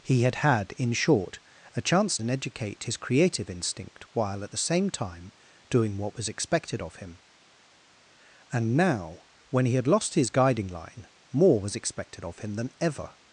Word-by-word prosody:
He 125 -3 +3
had 125 - +3
had, 135 -9 +2
in 120 -3 -1
short, 115 - +2 0.4
a - - -2
chance 185 +3 +3
and 115 - -3
educate 125 -5 -5
his 120 -3 -3
creative 130 - +2
instinct 90 -3 -6
while 100 -3 -2
at 105 - -12
the 110 - -13
same 175 - +2
time 90 - -8 0.4
doing 110 -5 +1
what 105 +2 -6
was 110 -2 -3
expected 110 - -2
of - - -10
him. 85 +1 -16 1.3
And 115 +1 0
now, 135 - +1 0.2
when 130 0 +3
he 120 - +1
had 130 - +1
lost 210 +1 +3
his 135 - +3
guiding 130 -7 +3
line, 85 -3 -14 0.2
more - - +6
was 100 0 -5
expected - - -7
of 85 - -11
him 105 -2 -8
than 120 +4 -5
ever! 165 -4 -3
115 Hz, 175 wpm, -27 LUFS, 100-135 Hz, 1.3 s, more